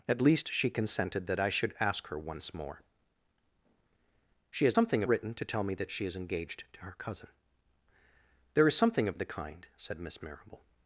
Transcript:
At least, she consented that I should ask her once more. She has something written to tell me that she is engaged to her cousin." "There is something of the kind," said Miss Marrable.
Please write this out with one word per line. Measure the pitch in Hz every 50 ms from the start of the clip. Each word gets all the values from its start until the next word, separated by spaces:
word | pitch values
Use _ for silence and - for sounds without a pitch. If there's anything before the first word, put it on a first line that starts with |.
| _
At | - 127 120
least, | 127 147 160 151 - -
she | - - - 120
consented | - 117 107 104 - - 92 - - 98 90
that | 92 92 92
I | 98 101
should | - - - 107 - -
ask | 110 101 98 - - -
her | - 78
once | 76 78 78 73 - - -
more. | 85 76 69 73 - _ _ _ _ _ _ _ _ _ _ _ _ _ _ _ _ _ _ _ _ _ _ _ _ _ _ _ _ _ _ _ _ _ _
She | - - 151
has | 127
something | 110 233 233 226 - 113
written | 101 107 117 104 - 107 117
to | - -
tell | - - 110 101
me | 95 95
that | - 98 -
she | - - 104
is | 92 87
engaged | 92 90 87 95 85 82 - - - - _ -
to | -
her | - 92 - -
cousin." | - 110 101 - - - _ _ _ _ _ _ _ _ _ _ _ _ _ _ _ _ _ _ _ _ _ _ _ _ _
"There | 147 156 156
is | -
something | - 233 226 226 - 110 101
of | 87 -
the | 95
kind," | - - - 78 76 76 85 92 - _
said | - - - 85 78
Miss | 85 80 - -
Marrable. | - 78 73 - - - - - _ _ _ _ _